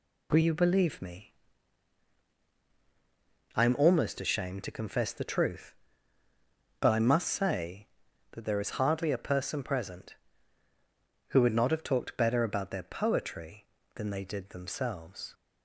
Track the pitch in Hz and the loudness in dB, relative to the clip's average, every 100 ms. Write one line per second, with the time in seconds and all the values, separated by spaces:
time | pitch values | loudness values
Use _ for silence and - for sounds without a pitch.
0 | _ _ _ 160 165 156 175 190 175 - | _ _ _ 4 4 4 4 4 2 0
1 | 92 90 - _ _ _ _ _ _ _ | -10 -10 -16 _ _ _ _ _ _ _
2 | _ _ _ _ _ _ _ _ _ _ | _ _ _ _ _ _ _ _ _ _
3 | _ _ _ _ _ - 120 127 156 180 | _ _ _ _ _ 2 4 6 6 6
4 | 107 - 98 - 92 95 - - 110 127 | 2 -2 -4 -2 -4 -6 -8 -6 -4 -2
5 | 113 - 131 - 135 87 - _ _ _ | -2 -4 -4 0 0 -2 -14 _ _ _
6 | _ _ _ _ _ _ _ _ 127 110 | _ _ _ _ _ _ _ _ 2 4
7 | 113 160 - - 196 107 85 98 - _ | 4 2 0 -2 0 0 -4 -10 -20 _
8 | _ _ _ - 110 104 101 - 135 156 | _ _ _ -8 -2 -2 -2 0 0 2
9 | 160 127 - 139 - 147 - 135 92 90 | 0 -2 0 -2 0 -6 -2 -4 -4 -12
10 | - - _ _ _ _ _ _ _ _ | -16 -20 _ _ _ _ _ _ _ _
11 | _ _ _ 135 120 110 127 156 - 127 | _ _ _ 4 4 2 0 0 0 -2
12 | 117 - 113 120 113 101 95 95 - - | -2 0 0 2 0 -2 -4 -8 -10 -4
13 | 220 165 - 87 82 101 _ _ _ - | 0 0 -2 -12 -12 -16 _ _ _ -6
14 | 104 98 98 101 95 92 90 - 127 90 | -4 -4 -4 -8 -8 -12 -10 -6 -4 -6
15 | 82 - - - _ _ | -12 -14 -14 -16 _ _